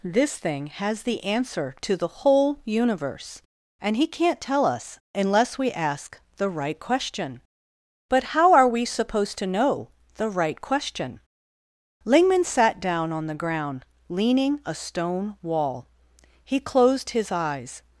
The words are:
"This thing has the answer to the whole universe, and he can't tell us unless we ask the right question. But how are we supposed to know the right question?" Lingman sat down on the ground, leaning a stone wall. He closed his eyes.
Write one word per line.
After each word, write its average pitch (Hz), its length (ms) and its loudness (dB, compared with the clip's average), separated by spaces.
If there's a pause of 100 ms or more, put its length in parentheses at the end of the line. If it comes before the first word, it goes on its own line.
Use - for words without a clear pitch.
"This 214 320 0
thing 147 300 -6
has 202 380 -6
the 233 200 -4
answer 196 580 -4
to 202 140 -2
the 170 120 -4
whole 277 580 2
universe, 214 800 -2 (360)
and 208 160 -2
he 294 120 2
can't 330 340 0
tell 277 240 0
us 123 320 -2 (160)
unless 202 460 2
we 262 120 0
ask 147 480 -6 (180)
the 196 120 -2
right 156 300 -4
question. 175 640 -4 (680)
But 254 260 0
how 339 160 6
are 262 160 10
we 240 160 0
supposed 220 540 -2
to 202 100 -4
know 185 420 0 (260)
the 220 140 -2
right 175 300 -2
question?" - 600 -4 (840)
Lingman 359 420 4
sat 226 340 2
down 170 320 -2
on 160 160 -4
the 156 80 -6
ground, 147 500 -6 (240)
leaning 254 560 2
a 160 80 -6
stone 180 680 -6
wall. 147 420 -2 (600)
He 269 140 -2
closed 262 520 2
his 220 200 -2
eyes. 147 520 -6 (180)